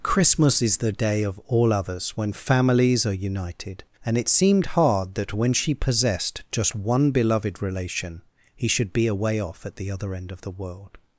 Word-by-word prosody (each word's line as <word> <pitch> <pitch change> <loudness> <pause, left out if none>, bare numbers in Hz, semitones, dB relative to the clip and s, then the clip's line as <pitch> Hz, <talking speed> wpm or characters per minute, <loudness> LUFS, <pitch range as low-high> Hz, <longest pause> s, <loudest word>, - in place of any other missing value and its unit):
Christmas 155 -8 +6
is 110 -5 +5
the 115 -2 -3
day 105 0 -3
of 100 -1 -6
all 115 -2 0
others 90 -2 -5
when 105 -2 -5
families 125 0 +2
are 100 - -3
united, 95 0 -9 0.2
and 115 0 -3
it 120 - -3
seemed 190 -1 +6
hard 100 - 0
that 100 -1 -7
when 120 +4 -1
she 150 +5 0
possessed 125 -6 -1
just - - -1
one 125 +7 -1
beloved 110 -5 -2
relation, 90 -2 -7 0.3
he - - -6
should 115 -4 -1
be 115 -1 0
away 110 0 -3
off 95 -6 -10
at - - -12
the 95 - -9
other 95 0 -8
end 90 0 -12
of 90 - -16
the 100 - -11
world. 95 0 -15
105 Hz, 190 wpm, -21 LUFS, 95-120 Hz, 0.3 s, Christmas